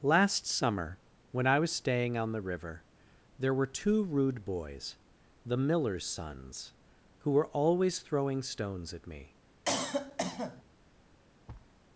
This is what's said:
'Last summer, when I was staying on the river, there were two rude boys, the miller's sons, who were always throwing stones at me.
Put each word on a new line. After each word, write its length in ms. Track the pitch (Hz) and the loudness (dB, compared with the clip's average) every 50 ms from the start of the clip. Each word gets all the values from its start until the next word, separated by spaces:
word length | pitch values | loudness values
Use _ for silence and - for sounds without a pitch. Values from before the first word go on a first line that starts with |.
| 139 | 4
'Last 440 | 135 156 180 202 196 - - - | 6 6 6 6 6 2 -2 -2
summer, 520 | - - - - 120 107 92 82 78 90 - - - - _ _ - | -2 -2 2 2 2 2 2 -2 -4 -8 -12 -18 -20 -20 _ _ -4
when 140 | - 123 127 | -2 2 4
I 140 | 131 135 147 | 4 6 4
was 140 | 165 165 - | 4 2 -2
staying 440 | - - 135 127 123 120 120 120 | -2 0 0 2 2 2 0 0
on 140 | 117 113 113 | 0 -2 -2
the 100 | 110 110 | -2 -4
river, 440 | 95 92 90 85 87 82 82 85 - _ _ - - - - - _ - - | -2 -2 -4 -4 -4 -8 -10 -10 -14 _ _ -20 -20 -20 -20 -20 _ -20 -8
there 160 | - 127 135 135 | -2 0 0 2
were 120 | 135 135 | 2 0
two 400 | 131 - - - 208 214 214 208 | -2 -2 -2 2 2 2 4 2
rude 400 | 180 147 139 135 135 135 117 98 | 2 2 2 2 2 2 -2 -4
boys, 500 | 101 95 87 80 73 69 65 - - - _ _ _ - _ _ _ _ - _ | -4 -4 -4 -4 -6 -10 -10 -12 -14 -14 _ _ _ -20 _ _ _ _ -16 _
the 120 | 117 123 | -2 0
miller's 500 | 127 135 143 165 170 143 110 95 85 - | 0 2 2 2 2 2 0 -2 -2 -4
sons, 640 | - - - 85 76 71 65 65 65 - - - - _ _ - - - _ _ - - _ | -6 -8 -8 -8 -10 -10 -12 -14 -12 -12 -14 -14 -16 _ _ -20 -20 -20 _ _ -20 -20 _
who 120 | - 147 | -2 2
were 160 | 139 143 156 | 4 4 2
always 520 | - - 147 147 165 175 180 185 185 170 - | 2 0 2 4 4 4 4 2 0 0 -2
throwing 420 | - - 156 143 139 139 135 135 | -6 -2 0 0 0 0 -2 -2
stones 520 | 127 - - - 107 101 98 90 85 82 90 | -4 -6 -6 -4 -4 -4 -4 -6 -8 -8 -10
at 140 | 80 - | -12 -12
me. 280 | 87 78 73 69 - _ _ _ _ _ _ - - 285 214 269 - - 285 - - - - - - - - 233 151 - 131 - - - _ - - _ - _ _ - _ _ - _ - - - - - - - _ _ _ _ _ | -12 -14 -14 -14 -18 _ _ _ _ _ _ -2 -2 -2 -2 -2 -2 -4 -4 -4 -4 -6 -4 -4 -4 -4 -6 -8 -8 -8 -14 -20 -20 -20 _ -20 -20 _ -20 _ _ -20 _ _ -20 _ -20 -18 -18 -18 -18 -18 -20 _ _ _ _ _